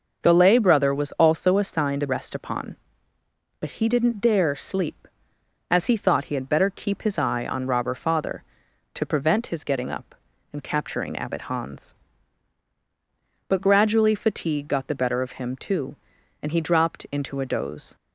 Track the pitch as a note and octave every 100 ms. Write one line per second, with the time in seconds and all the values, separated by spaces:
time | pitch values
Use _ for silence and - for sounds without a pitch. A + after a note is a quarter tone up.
0 | _ _ E3+ E3+ F#3 A#3+ G3 D3 C#3 C#3
1 | D3 - D#3+ D#3+ F#3 F#3+ G3+ - C#3+ C#3+
2 | C#3 B2+ - - - A2 - - _ _
3 | _ _ _ _ _ _ D3+ - A3 A#3+
4 | A#3+ A3 A#3 G#3 D#3+ D3 - F#3+ D#3+ -
5 | _ _ _ _ _ _ _ F3 - A3+
6 | - C#3 - C#3+ C3 D3+ F#3+ - - G3
7 | G#3+ F3 B2+ A#2+ A#2+ C3 C3 B2 B2 B2+
8 | D#3+ D#3+ - - _ _ _ _ _ -
9 | D3+ C#3+ D3 G#3+ - D#3+ - C3 B2 -
10 | - - _ _ _ D3 - D3+ - -
11 | F2+ - - - - B2+ B2 C#3+ - _
12 | _ _ _ _ _ _ _ _ _ _
13 | _ _ _ _ _ F#3+ G3 G3+ G#3+ A3
14 | G#3+ G#3+ G#3+ - E3 D3 D3 C#3 - C#3+
15 | B2+ B2 B2+ - B2 C3 - F#3 C#3 D3
16 | _ _ _ _ D#3 E3 D#3+ E3 E3 -
17 | - C#3+ C#3 C#3 C3 A#2+ C#2 D2+ - -
18 | _